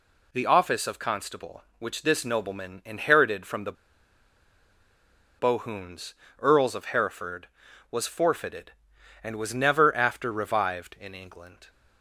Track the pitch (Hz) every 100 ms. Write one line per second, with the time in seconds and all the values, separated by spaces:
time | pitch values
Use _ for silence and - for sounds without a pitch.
0 | _ _ _ 123 113 160 170 120 - 104
1 | - 104 - 98 82 - _ _ 117 -
2 | 151 151 123 117 98 98 92 95 110 107
3 | - 151 120 101 92 110 101 - _ _
4 | _ _ _ _ _ _ _ _ _ _
5 | _ _ _ _ 123 120 120 104 90 87
6 | - _ - _ 131 151 127 107 - 123
7 | 101 - 90 90 - _ - - _ 120
8 | - - 170 147 90 85 - _ _ _
9 | - - 110 107 107 120 139 143 151 -
10 | 123 - 123 107 101 110 95 90 - -
11 | 98 95 92 87 87 90 - _ _ _